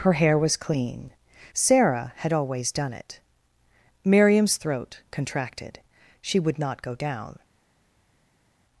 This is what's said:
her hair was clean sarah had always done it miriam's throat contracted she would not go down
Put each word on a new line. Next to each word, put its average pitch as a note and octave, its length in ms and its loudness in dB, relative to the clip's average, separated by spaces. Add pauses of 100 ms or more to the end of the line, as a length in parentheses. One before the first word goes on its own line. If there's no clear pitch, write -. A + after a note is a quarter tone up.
her F#3 120 4
hair D3+ 220 4
was D3+ 220 2
clean B2+ 540 -6 (420)
sarah C3+ 680 2
had D#3+ 120 -4
always C3 400 -4
done C#3 220 -4
it - 260 -18 (880)
miriam's G#3 500 6
throat - 560 -6
contracted - 680 -8 (420)
she - 180 -2
would D#3 200 -2
not C#3 240 -6
go B2 120 -8
down B2 440 -8 (1400)